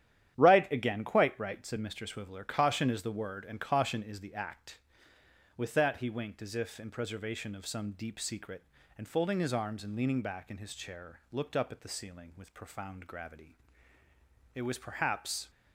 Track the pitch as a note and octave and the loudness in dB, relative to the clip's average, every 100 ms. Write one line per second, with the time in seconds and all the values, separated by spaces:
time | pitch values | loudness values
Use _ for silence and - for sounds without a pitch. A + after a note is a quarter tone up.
0 | _ _ _ - D#3+ G3 F#3+ C3+ A2+ G#2 | _ _ _ 10 12 12 8 0 2 0
1 | G#2+ A3 D3+ - G2+ G#2 - A2+ G#2 - | 2 4 4 2 -6 -6 -6 -4 -4 -6
2 | G#2+ - F#2 F#2+ G2 - D3 - C3+ A2 | -8 -8 -10 -10 -2 4 4 6 2 2
3 | A2+ G#2+ G#2 G2 F#2+ A2 - C#3 B2 A#2 | -2 -2 -4 -6 -10 -10 2 2 4 0
4 | G#2 G2+ G2 G#2 F#2 - - - _ _ | -4 -10 -8 -6 -6 -8 -18 -20 _ _
5 | - - - _ _ - A#2+ D3+ D3 - | -20 -20 -20 _ _ -6 0 4 4 2
6 | B2 A2+ A2 F2+ G#2+ A#2 A2 - A2 A2 | -4 -4 -6 -8 -6 -4 -4 -6 -10 -6
7 | A#2 G#2+ A2 A2 A#2 G2+ - A2+ G#2 G2 | -4 -4 -6 -6 -6 -8 -6 -6 -6 -6
8 | A2+ G#2+ - A2 - F#2+ _ - - - | -8 -6 -6 -6 -8 -14 _ -20 -20 -14
9 | A2 D#3+ F3 F#3+ D#3+ A#2+ G#2+ G#2+ G#2 G#2+ | -2 0 2 2 2 0 -2 -6 -6 0
10 | C3 C3+ G#2+ F#2 - F#2+ G#2 - - F2 | 2 2 -2 -6 -10 -12 -10 -10 -10 -10
11 | F2 E2+ _ A#2+ D3+ C#3+ B2 A2 - - | -12 -16 _ -6 0 0 0 -6 -10 -10
12 | G2 F2+ E2+ F2 F#2 - F#2 - F#2+ F#2 | -10 -12 -16 -16 -18 -14 -12 -8 -8 -10
13 | F2 F2 E2 D#2+ D#2 - _ _ - _ | -10 -10 -10 -12 -20 -20 _ _ -20 _
14 | _ _ _ _ - B2+ B2 B2+ - - | _ _ _ _ -14 -6 -4 -4 -8 0
15 | D3 G#2 - - - _ _ | 0 0 -4 -6 -8 _ _